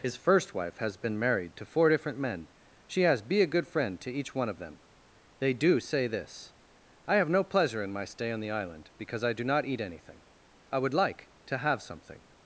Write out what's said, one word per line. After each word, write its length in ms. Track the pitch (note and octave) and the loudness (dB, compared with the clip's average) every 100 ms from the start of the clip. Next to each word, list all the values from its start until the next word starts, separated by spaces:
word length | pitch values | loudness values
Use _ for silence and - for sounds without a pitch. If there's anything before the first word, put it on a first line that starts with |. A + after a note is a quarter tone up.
His 140 | B2+ | -6
first 400 | - - F#3+ - | -2 4 4 4
wife 220 | G2 F2 - | -4 -4 -2
has 200 | A2 - | -6 -2
been 220 | A2+ G#2+ | -4 0
married 360 | A#2+ A2 F2 - | 0 0 -2 -12
to 80 | |
four 220 | G#2 D#3 D#3+ | -4 4 4
different 280 | D#3 D3+ B2 | 4 0 -4
men. 300 | C3+ F2+ D#2 - - - - | -4 -4 -10 -20 -20 -20 -4
She 140 | F#3 | 2
has 200 | F3+ B2+ | 4 4
be 200 | G#2+ G3+ | 2 2
a 60 | F3 | 4
good 200 | E3+ - | 2 0
friend 340 | D#3+ A2+ F2+ | -2 -2 -4
to 100 | - | -6
each 220 | C3+ C3 | -6 -4
one 160 | C3+ A#2 | -2 -2
of 80 | E2+ | -4
them. 220 | E2+ D2+ _ - - - _ _ | -10 -14 _ -20 -20 -20 _ _
They 140 | C3+ | -2
do 260 | B2 D#3 C#3+ | 2 4 2
say 280 | - C#3+ B2 | 2 -2 0
this. 460 | G#2+ D2+ - - - _ - _ - | -2 -6 -16 -20 -20 _ -20 _ -14
I 100 | - G3+ | 0 2
have 120 | D#3+ | 4
no 140 | F#3 | 2
pleasure 400 | F#3+ G3 D3+ A2 | 4 2 2 0
in 100 | G2 | -4
my 120 | G2 | -4
stay 260 | G2 - A#2 | -6 -6 -4
on 80 | A2+ | -4
the 100 | G#2+ | -2
Island 400 | G#2+ F#2 D#2+ - - | -4 -4 -10 -18 -14
because 260 | G#2+ A#2 | -8 -2
I 100 | A#2+ | -2
do 100 | A2+ | -2
not 220 | A#2+ D3 | 0 0
eat 140 | C3+ B2 | 0 -4
anything. 440 | G2 E2 - - - _ _ - _ | -6 -10 -18 -20 -20 _ _ -20 _
I 80 | C3+ | -2
would 160 | C3 | 0
like 340 | D3+ F3 - - _ | 2 0 -2 -16 _
to 140 | - C3 | -8 -2
have 240 | D3+ B2 | 0 -2
something. 380 | - D#2+ - - - _ | -4 -16 -16 -20 -20 _